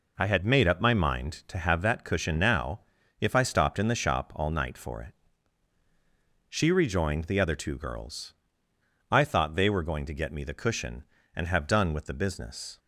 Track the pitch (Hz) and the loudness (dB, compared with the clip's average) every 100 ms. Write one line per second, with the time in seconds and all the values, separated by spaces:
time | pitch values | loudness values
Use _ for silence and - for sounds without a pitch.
0 | _ - 98 95 95 135 87 87 120 113 | _ -4 2 2 4 4 4 4 4 4
1 | 76 62 67 - - 92 85 85 104 - | 2 0 -6 -10 -10 -4 0 2 2 -2
2 | - 87 - 80 104 92 62 92 _ _ | -4 -2 0 2 2 2 -2 -8 _ _
3 | _ _ 110 127 127 - 73 - 107 117 | _ _ 0 2 2 2 2 2 0 0
4 | - 65 65 - 76 80 64 - - 57 | 0 0 -4 -4 -2 -2 -4 -6 -10 -10
5 | 57 _ _ _ _ _ _ _ _ _ | -12 _ _ _ _ _ _ _ _ _
6 | _ _ _ _ _ - 156 185 143 90 | _ _ _ _ _ 0 2 4 2 2
7 | 78 76 80 98 87 73 - 65 65 57 | 0 0 0 0 0 -2 -4 -6 -8 -8
8 | 55 - - _ _ _ _ _ _ _ | -10 -12 -14 _ _ _ _ _ _ _
9 | _ 123 147 95 78 80 101 101 78 76 | _ 2 4 2 2 2 2 2 0 -4
10 | 71 78 76 76 69 71 117 - 60 60 | -4 -4 -4 -4 -8 -2 -2 -2 -8 -10
11 | - _ _ - 85 90 73 107 90 76 | -16 _ _ -6 -2 -2 2 2 2 -2
12 | - 67 98 - 57 - - - | -6 -4 -4 -4 -12 -12 -16 -16